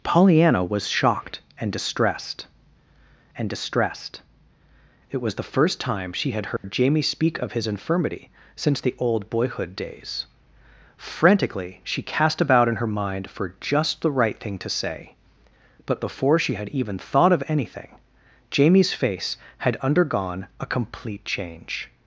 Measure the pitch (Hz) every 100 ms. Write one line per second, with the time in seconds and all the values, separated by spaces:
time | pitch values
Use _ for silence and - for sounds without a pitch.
0 | - 165 190 160 165 101 90 104 - -
1 | 127 104 - - _ - 110 - - -
2 | 110 - - - - _ _ _ _ _
3 | _ _ _ - 107 107 - 123 110 -
4 | - - _ _ _ _ _ _ _ _
5 | _ 131 120 107 - - 170 - - 101
6 | 92 90 143 107 98 123 98 - 127 156
7 | 143 - 160 160 113 120 110 101 - 175
8 | 123 87 - _ - - 156 143 131 -
9 | 123 113 98 113 123 - 90 95 85 -
10 | - - - _ _ _ - - - _
11 | - - 165 202 - 98 90 95 - -
12 | - - 156 - 160 127 120 107 113 104
13 | 98 95 95 - 95 - - 143 160 -
14 | 160 135 113 - 110 98 101 - 90 78
15 | - _ _ _ _ _ _ _ - 123
16 | 107 - 135 160 156 101 101 143 107 95
17 | - 139 180 165 143 151 123 - - -
18 | _ _ _ _ _ - 147 190 185 -
19 | 117 92 - - - _ 127 - 135 151
20 | 160 110 95 90 95 _ - 127 117 -
21 | 113 104 - - 87 82 - - - _